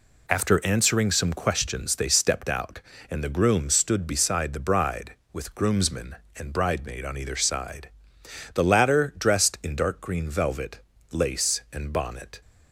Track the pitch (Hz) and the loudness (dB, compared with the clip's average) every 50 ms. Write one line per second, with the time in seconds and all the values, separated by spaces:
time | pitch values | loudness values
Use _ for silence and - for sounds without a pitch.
0 | _ - - - - - 90 92 - - 98 - - 95 101 113 - - 120 113 | _ -20 -20 -20 -2 -2 0 0 4 4 4 4 4 2 2 4 4 4 4 4
1 | 107 101 - - 92 85 82 - - 107 101 - - - - 65 - - - - | 2 2 2 2 2 0 -2 0 0 0 0 0 -4 -4 -4 -6 -4 -4 -4 -2
2 | - - - - - - - - - - 69 64 - - - - _ - - - | 0 2 2 4 4 2 0 0 -2 -4 -4 -4 -6 -8 -12 -20 _ -20 -20 -20
3 | - - 82 78 73 71 71 90 110 120 110 87 71 69 - - - - 113 101 | -10 -8 -6 -4 -4 -2 0 2 4 4 4 2 2 2 2 0 2 2 0 0
4 | 87 78 76 - - - 98 85 80 73 71 71 67 92 98 98 78 67 60 58 | 0 -2 -2 0 0 0 0 -2 -2 -4 -6 -4 0 2 2 2 2 0 -2 -6
5 | 60 - - _ _ _ - - - - - - 101 107 107 98 92 80 71 62 | -12 -14 -18 _ _ _ -10 -10 -10 -10 -4 0 0 2 2 2 2 0 -2 -6
6 | 62 67 67 - - - _ - 80 71 69 90 92 90 82 76 69 67 60 64 | -10 -12 -16 -18 -20 -20 _ -12 -10 -4 0 0 2 2 0 -2 -4 -10 -10 -8
7 | 65 69 69 69 67 67 64 - - - 71 67 64 - - - - - - - | -8 -8 -8 -8 -8 -8 -4 -2 -2 -2 -2 -4 -6 -8 -12 -14 -16 -20 -20 -20
8 | - - _ - - - - - - - - - 87 87 101 107 123 127 143 147 | -20 -20 _ -20 -20 -18 -16 -16 -16 -4 0 2 4 6 6 6 6 6 4 2
9 | 147 143 - 90 - 110 104 101 - - - - - 80 73 71 82 95 - - | 2 -2 -6 0 2 4 4 4 2 0 0 -4 -6 -6 -2 0 0 -2 -2 -4
10 | - - 90 85 80 78 73 95 85 71 65 69 65 - - - _ _ _ _ | -6 -4 -4 -4 -4 -2 0 0 0 0 0 -4 -8 -10 -10 -20 _ _ _ _
11 | _ _ - 82 82 69 65 67 - - - - - - - 76 73 73 76 78 | _ _ 0 0 0 0 0 -2 -2 -2 -2 -4 -6 -10 -8 -8 -8 -2 -2 -2
12 | 67 60 60 60 - - - - _ - _ _ _ _ | -4 -4 -8 -12 -14 -16 -18 -20 _ -20 _ _ _ _